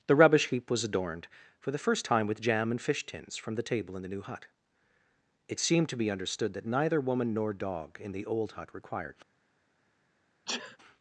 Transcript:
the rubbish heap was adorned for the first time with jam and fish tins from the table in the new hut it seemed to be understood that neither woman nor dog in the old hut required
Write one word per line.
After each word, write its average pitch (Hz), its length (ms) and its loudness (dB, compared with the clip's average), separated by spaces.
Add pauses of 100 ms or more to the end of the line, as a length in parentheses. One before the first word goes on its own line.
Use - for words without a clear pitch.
the 143 80 8
rubbish 151 340 10
heap 123 200 -2
was 113 140 2
adorned 92 440 -2 (320)
for - 120 -4
the 143 60 -4
first - 280 0
time 110 220 2
with 107 140 -2
jam 113 300 2
and 120 100 -4
fish - 240 -2
tins - 320 -12
from 110 180 -8
the 117 80 -2
table 92 320 -4
in 95 60 -8
the 92 80 -10
new 98 120 -8
hut - 260 -12 (1000)
it 113 120 -6
seemed 165 300 2
to 127 80 -6
be 110 120 2
understood 98 440 -4
that 98 120 -10
neither 147 340 0
woman 123 340 0
nor 107 200 -2
dog 92 460 -6
in 104 120 -8
the 95 140 -6
old 110 280 -2
hut - 200 -12
required 92 420 -10 (1900)